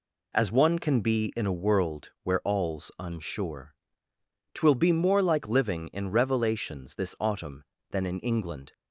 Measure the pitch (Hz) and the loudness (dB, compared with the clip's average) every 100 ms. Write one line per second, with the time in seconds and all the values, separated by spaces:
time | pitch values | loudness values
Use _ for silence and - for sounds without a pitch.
0 | _ _ _ 110 107 113 160 170 - 131 | _ _ _ 0 2 4 4 2 2 2
1 | 110 113 110 - 101 87 101 101 87 76 | 2 0 0 -2 -2 0 2 2 2 -4
2 | - _ - 92 - 101 87 78 - - | -12 _ 0 0 0 0 0 -2 -8 -8
3 | 90 85 - - 90 71 67 _ _ _ | -8 -6 -8 -6 -6 -6 -14 _ _ _
4 | _ _ _ _ _ - 156 127 175 165 | _ _ _ _ _ 2 4 4 2 2
5 | 180 202 185 156 107 123 110 85 82 98 | 2 2 2 0 2 0 2 -4 -4 -6
6 | 98 104 131 131 113 113 - 69 67 - | 0 0 2 0 0 -2 -6 -10 -10 -6
7 | 92 - 110 104 78 69 _ _ _ 98 | -4 0 -2 -2 -8 -12 _ _ _ -4
8 | 92 90 120 117 90 73 69 _ _ | -2 -2 -2 -2 -2 -8 -12 _ _